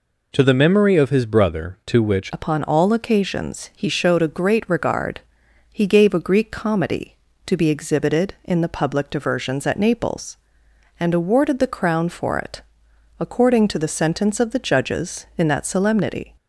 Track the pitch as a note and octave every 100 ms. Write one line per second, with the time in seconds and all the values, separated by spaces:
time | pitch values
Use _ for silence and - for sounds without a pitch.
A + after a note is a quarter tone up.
0 | _ _ _ - C3 C3 D#3 G3+ G3+ F#3
1 | C3+ C#3 A2+ A2 F#2 D#2+ F2 - - B2
2 | G#2+ F#2+ - - - D#3 - D#3 F#3+ A3+
3 | - G#3+ F#3 - - - - _ D3 -
4 | F3 E3+ D#3+ - F#3 A3 - E3+ C3 -
5 | - - _ _ _ _ _ - G3+ G#3
6 | G#3 F3 - G3 G#3+ - G#3+ G#3+ C#3+ -
7 | - _ _ _ - F3 D#3+ D3+ - D3+
8 | D3 D3+ G3 - - F3 E3 - C#3+ C#3+
9 | C#3+ D3+ C3+ B2+ - C3+ C#3+ - G#3+ A#3
10 | - - - - _ _ _ _ _ _
11 | E3+ F3 E3+ A#3+ D4 B3+ B3+ - F3+ E3
12 | E3+ - - D2 - - _ _ _ _
13 | _ _ F3 - B3 A#3+ G#3+ E3 D#3 -
14 | D#3+ E3+ G#3 G#3 A3+ B3+ - C3+ B2+ E2+
15 | F3 - - - D#3+ C#3+ - F#3+ G3+ A3
16 | C#3+ - - _